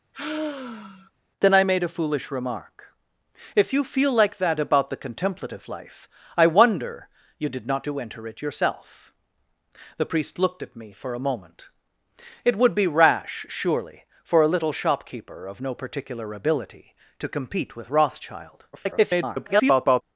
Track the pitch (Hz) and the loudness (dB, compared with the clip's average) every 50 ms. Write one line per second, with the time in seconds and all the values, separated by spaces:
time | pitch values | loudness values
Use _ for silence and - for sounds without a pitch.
0 | _ _ _ - 285 302 311 302 311 302 285 269 262 247 226 214 208 202 190 190 | _ _ _ -10 -8 -6 -6 -4 -4 -6 -6 -8 -10 -12 -12 -14 -16 -18 -20 -20
1 | 185 _ _ _ _ _ _ _ - 196 196 190 190 190 185 185 180 170 - - | -20 _ _ _ _ _ _ _ 2 4 4 4 4 2 0 0 -2 -4 -4 -4
2 | 165 151 151 135 - - 143 127 123 127 117 90 - - _ - - - _ _ | -2 -2 -2 -4 -4 -6 -8 -6 -4 -6 -6 -8 -10 -16 _ -20 -20 -20 _ _
3 | _ _ _ _ _ _ _ - - - - 220 - - 254 277 269 - - 269 | _ _ _ _ _ _ _ -20 -20 0 2 2 2 2 0 -2 -2 -2 0 0
4 | 269 285 254 226 214 202 - - 185 170 156 147 151 - 151 139 135 - 139 - | 2 2 4 4 4 2 2 -2 -2 0 0 0 2 4 4 2 4 0 -6 -8
5 | - 135 110 - 180 196 180 - 139 - 110 98 - - 101 85 - - - - | -8 -10 -6 -4 -4 -4 -4 -4 -10 -10 -10 -12 -10 -10 -10 -10 -10 -14 -18 -20
6 | - _ _ - - - - - 165 170 156 185 233 233 208 147 120 104 78 - | -20 _ _ -20 -20 -6 2 4 4 6 8 6 6 6 4 -2 -4 -8 -10 -12
7 | - _ _ _ _ _ _ _ 147 143 123 127 104 120 135 135 - 147 143 139 | -16 _ _ _ _ _ _ _ -6 -6 -6 -6 -4 -4 -4 -4 -4 -6 -6 -6
8 | 120 110 - 117 110 113 110 - 147 147 - - 185 147 - - - - - - | -8 -8 -12 -12 -12 -12 -12 -8 -6 -6 -2 0 0 0 -2 -4 -16 -20 -20 -20
9 | - - _ _ _ _ _ _ _ _ _ _ _ _ - - - - - - | -20 -20 _ _ _ _ _ _ _ _ _ _ _ _ -20 -20 -20 -20 -6 -6
10 | 156 - - 160 147 - - - 185 175 - _ 135 - _ 117 113 104 98 - | -4 -2 -2 -2 -2 -2 0 0 0 0 0 _ -12 -12 _ -16 -16 -16 -16 -10
11 | - 131 120 123 135 139 131 104 90 82 _ - - - _ _ _ _ _ _ | -8 -8 -6 -2 -2 -2 -2 -2 -8 -18 _ -20 -20 -20 _ _ _ _ _ _
12 | _ _ _ - - - - _ _ 240 208 196 247 233 175 208 196 175 147 160 | _ _ _ -20 -20 -20 -20 _ _ 0 2 4 2 2 4 2 0 2 4 6
13 | 165 151 127 101 - - - - - - - - - 180 156 123 95 80 80 - | 6 6 6 2 -4 -10 -10 -10 -10 -8 -8 -4 -2 0 0 -2 -2 -8 -16 -20
14 | _ _ _ _ _ - 170 165 151 156 170 175 156 156 143 - - 170 143 - | _ _ _ _ _ 2 4 6 6 6 2 0 0 -2 -4 -2 0 0 -2 -2
15 | - - - 117 - - 80 82 90 95 101 - 131 135 123 - 135 123 - 143 | -4 -12 -12 -12 -12 -12 -14 -12 -10 -12 -10 -8 -8 -8 -6 -8 -10 -8 -8 -8
16 | - - 123 117 113 107 107 104 98 151 160 135 101 - - 82 - _ _ _ | -8 -8 -10 -8 -8 -8 -10 -4 -2 0 0 0 -4 -8 -14 -20 -20 _ _ _
17 | _ _ _ _ - 135 - 147 131 - - 196 - - - 117 107 107 139 151 | _ _ _ _ -10 -6 -6 -6 -8 -4 -4 -6 -6 -6 -10 -14 -10 0 2 2
18 | 156 143 - - - - 104 85 82 80 _ _ - _ - - - 196 - - | 2 2 0 -8 -12 -10 -12 -14 -14 -16 _ _ -20 _ -20 -8 -8 -4 2 2
19 | 208 - 180 175 170 - - 139 - - 190 202 254 262 135 131 - 139 127 120 | 2 2 2 0 0 -2 -4 -6 -4 2 2 2 4 4 4 4 4 4 2 2
20 | _ _ _ | _ _ _